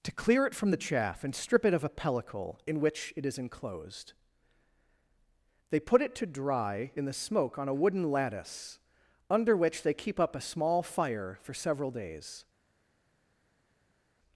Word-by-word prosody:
To - - -5
clear 260 +5 +4
it - - -6
from 205 -3 +2
the 165 - +4
chaff, - - -1
and 135 - -4
strip 235 -2 +3
it 205 - +6
of 165 -3 +2
a 150 - -1
pellicle 110 -8 -4
in 155 0 -1
which 155 0 0
it 150 - -6
is 135 -1 -2
enclosed, 120 -4 -10 1.6
they 155 - +3
put 245 +11 +6
it 270 -3 -2
to 230 - -3
dry 135 - -2
in 145 - -3
the 135 - -4
smoke 210 -2 -1
on 140 -1 -3
a 135 - 0
wooden 180 0 +2
lattice, 115 - -3 0.5
under 225 +3 +5
which 160 -3 +2
they 150 -3 +3
keep 205 +5 -6
up 165 -2 +3
a 140 - -6
small 165 +4 +1
fire 115 - -3
for 140 - -11
several 145 -3 -2
days. 95 - -10
150 Hz, 165 wpm, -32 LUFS, 130-175 Hz, 1.6 s, it